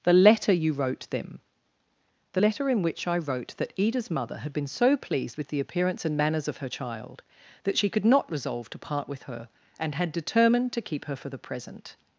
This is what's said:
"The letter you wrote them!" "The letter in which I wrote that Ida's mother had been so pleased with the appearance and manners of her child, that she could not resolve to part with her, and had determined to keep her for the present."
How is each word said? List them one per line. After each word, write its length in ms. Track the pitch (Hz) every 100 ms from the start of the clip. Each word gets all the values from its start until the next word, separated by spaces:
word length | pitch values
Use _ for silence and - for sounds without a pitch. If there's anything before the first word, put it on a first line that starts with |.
"The 100 | -
letter 380 | 180 196 226 -
you 220 | 180 156
wrote 340 | 139 131 - -
them!" 300 | 127 - - _ _ _ _ _ _ _ _ _
"The 100 | 185
letter 300 | 208 214 277
in 140 | 233
which 260 | 170 - 175
I 100 | 175
wrote 380 | 147 127 - -
that 160 | 151 -
Ida's 340 | 214 247 226
mother 280 | 151 117 113
had 140 | 139
been 160 | 147 139
so 280 | - 247 277
pleased 440 | - 147 123 -
with 100 | 143
the 100 | 147
appearance 460 | 135 175 180 -
and 100 | 160
manners 340 | 147 151 156 147
of 100 | 143
her 100 | 131
child, 560 | - 127 113 123 127 _ _ - -
that 160 | - -
she 100 | 202
could 160 | 214
not 240 | 202 254 -
resolve 400 | 151 135 120 117
to 80 | -
part 280 | - 143 -
with 160 | 139 -
her, 180 | 120 120 _ _ -
and 160 | 156
had 160 | 139 175
determined 600 | 165 - 233 233 240 247
to 100 | -
keep 220 | - 147
her 100 | -
for 140 | 139 139
the 100 | 131
present." 560 | - 127 - - - - _